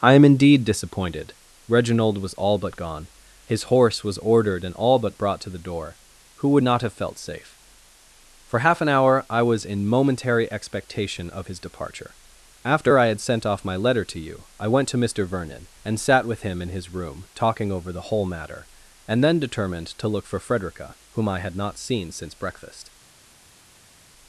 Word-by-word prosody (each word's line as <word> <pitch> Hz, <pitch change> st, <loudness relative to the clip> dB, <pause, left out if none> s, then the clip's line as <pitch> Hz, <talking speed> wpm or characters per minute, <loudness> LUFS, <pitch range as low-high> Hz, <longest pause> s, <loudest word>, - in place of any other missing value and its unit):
I 125 Hz, +2 st, +10 dB
am 145 Hz, +1 st, +11 dB
indeed 140 Hz, -1 st, +8 dB
disappointed; 95 Hz, -6 st, -4 dB, 0.3 s
Reginald 115 Hz, -2 st, +3 dB
was 95 Hz, -2 st, -7 dB
all 105 Hz, +1 st, +1 dB
but 90 Hz, -, -7 dB
gone, 80 Hz, -1 st, -10 dB, 0.4 s
his 110 Hz, -, -2 dB
horse 125 Hz, -4 st, +4 dB
was 100 Hz, -3 st, -4 dB
ordered 105 Hz, -4 st, +2 dB
and 90 Hz, -2 st, -7 dB
all 125 Hz, +8 st, +4 dB
but 100 Hz, -5 st, -5 dB
brought 100 Hz, -2 st, -1 dB
to 100 Hz, -, -11 dB
the 90 Hz, -, -12 dB
door; 85 Hz, -2 st, -10 dB, 0.4 s
who 140 Hz, -, 0 dB
would 140 Hz, -1 st, +5 dB
not 125 Hz, -1 st, +2 dB
have 115 Hz, -4 st, -3 dB
felt -, -, -8 dB
safe? -, -, -13 dB, 0.9 s
For -, -, -1 dB
half 170 Hz, +1 st, +4 dB
an 160 Hz, -, +1 dB
hour 135 Hz, -1 st, +4 dB
I 115 Hz, +1 st, +2 dB
was 115 Hz, -3 st, +1 dB
in 100 Hz, 0 st, -4 dB
momentary 125 Hz, -2 st, +2 dB
expectation 100 Hz, -3 st, -7 dB
of 95 Hz, 0 st, -12 dB
his 90 Hz, -2 st, -11 dB
departure. -, -, -13 dB, 0.5 s
After 145 Hz, 0 st, +4 dB
I 120 Hz, -, +6 dB
had 110 Hz, -2 st, -1 dB
sent 115 Hz, -2 st, -1 dB
off 100 Hz, -1 st, -2 dB
my 95 Hz, -1 st, -4 dB
letter 115 Hz, +1 st, +1 dB
to 85 Hz, -, -10 dB
you, 80 Hz, -, -14 dB
I 105 Hz, -, -5 dB
went 130 Hz, +4 st, +3 dB
to 125 Hz, -, -2 dB
Mister 115 Hz, -4 st, -1 dB
Vernon, 90 Hz, -5 st, -9 dB, 0.2 s
and 110 Hz, +1 st, -3 dB
sat 130 Hz, +1 st, +4 dB
with 115 Hz, -2 st, -6 dB
him 90 Hz, -4 st, -6 dB
in 90 Hz, -, -7 dB
his 90 Hz, 0 st, -10 dB
room 90 Hz, 0 st, -11 dB
talking 115 Hz, -3 st, -1 dB
over 90 Hz, -1 st, -7 dB
the 90 Hz, 0 st, -11 dB
whole 105 Hz, -2 st, -1 dB
matter, 85 Hz, -4 st, -10 dB, 0.4 s
and 115 Hz, +5 st, +1 dB
then 165 Hz, +3 st, +5 dB
determined 95 Hz, -, -5 dB
to 110 Hz, -, -6 dB
look 100 Hz, -2 st, -4 dB
for -, -, -6 dB
Frederica, -, -, -5 dB
whom 110 Hz, -3 st, -2 dB
I 95 Hz, -1 st, -3 dB
had 90 Hz, 0 st, -8 dB
not 100 Hz, +1 st, -6 dB
seen 105 Hz, -11 st, -4 dB
since -, -, -12 dB
breakfast. -, -, -12 dB
105 Hz, 195 wpm, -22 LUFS, 95-120 Hz, 0.9 s, am